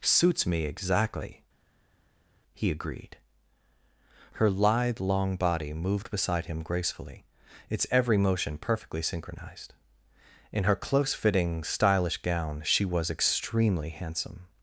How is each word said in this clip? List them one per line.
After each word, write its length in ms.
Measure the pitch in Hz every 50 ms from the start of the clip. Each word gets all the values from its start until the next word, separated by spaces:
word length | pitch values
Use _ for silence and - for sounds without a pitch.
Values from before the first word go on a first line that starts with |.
| -
"Suits 440 | - - - 180 180 - - -
me 160 | 92 87 82 80
exactly," 800 | 73 78 - 95 90 92 98 110 107 - 78 67 - - - _ _ _ _ _ _ _ _ _ _ _ _ _ _ _ _ _ _ _ _ _ _
he 180 | _ - 113 95
agreed. 460 | 78 78 - 80 65 - - - - - _ _ _ _ _ _ _ _ _ _ _ _ _ _ _ _ _ _ _ - - - -
Her 140 | - 113 104
lithe, 520 | 95 95 104 104 110 120 123 123 117 -
long 360 | 98 95 95 98 95 95 95
body 360 | 90 92 87 85 82 78 73
moved 360 | 76 80 85 92 101 101 - -
beside 360 | - 95 - - 87 85 -
him 160 | - 82 78
gracefully, 640 | 80 - 87 90 87 - - - 76 73 71 - - _ _ _ _ - - - - _
its 180 | 110 - - -
every 260 | - 127 123 120 110
motion 420 | 101 101 98 92 90 - 78 76 76
perfectly 440 | - - 113 - - _ - 82
synchronized. 720 | - - - 85 80 - - 85 82 80 - - - - - _ _ _ _ _ _ _ _ _ _ - - - - _
In 120 | - 107 92
her 120 | 104 101
close 360 | - - - 139 139 143 139
fitting, 520 | - - - 107 92 95 87 85 82 82 80
stylish 540 | - - - 107 101 98 95 90 82 - -
gown 440 | - 87 87 85 82 78 76 76 80
she 200 | - - - 104
was 260 | 92 90 85 80 -
extremely 800 | 80 - - - - - - - - 113 113 107 95 82 73 78
handsome. 560 | 78 - 90 80 78 - - 95 92 87 90 - _ _